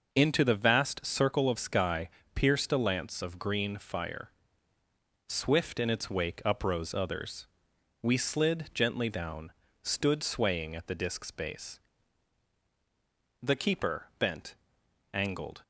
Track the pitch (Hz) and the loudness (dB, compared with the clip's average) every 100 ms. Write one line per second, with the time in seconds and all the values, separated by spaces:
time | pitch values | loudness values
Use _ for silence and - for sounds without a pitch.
0 | _ - 151 147 131 101 117 120 143 - | _ 4 4 6 4 6 6 6 2 -4
1 | - - 135 143 135 117 - 107 90 82 | -6 2 2 4 0 0 0 2 2 0
2 | 82 - _ - 139 139 - 139 107 92 | -4 -12 _ 2 4 4 0 0 2 0
3 | 73 - 90 87 104 104 101 101 - 90 | -4 -8 -8 -4 -2 0 -2 -6 -6 -6
4 | 85 - - _ _ _ _ _ _ _ | -4 -8 -14 _ _ _ _ _ _ _
5 | _ _ - - - 151 - - 117 113 | _ _ -10 -6 2 0 0 -4 -2 -2
6 | - 95 85 - 107 101 101 87 82 - | -2 -2 -2 0 0 2 0 0 -2 -4
7 | 92 78 - - - _ _ _ _ _ | -4 -4 -8 -12 -16 _ _ _ _ _
8 | 117 123 - 151 156 165 151 - 117 117 | 0 2 0 2 2 0 -6 0 0 2
9 | 117 90 82 78 80 _ _ _ - - | -2 -2 -6 -6 -12 _ _ _ -8 0
10 | 147 151 - - 107 87 78 82 - 85 | 2 2 -2 2 2 2 -2 -8 -6 -4
11 | 90 - - - 78 80 - - _ _ | -4 -4 -10 -6 -8 -8 -14 -18 _ _
12 | _ _ _ _ _ _ _ _ _ _ | _ _ _ _ _ _ _ _ _ _
13 | _ _ _ _ 127 139 - 190 90 78 | _ _ _ _ -2 0 2 0 -2 -4
14 | - _ 104 78 - - _ _ _ _ | -8 _ -2 -2 -12 -20 _ _ _ _
15 | _ 101 98 87 78 - | _ -2 -2 -4 -8 -10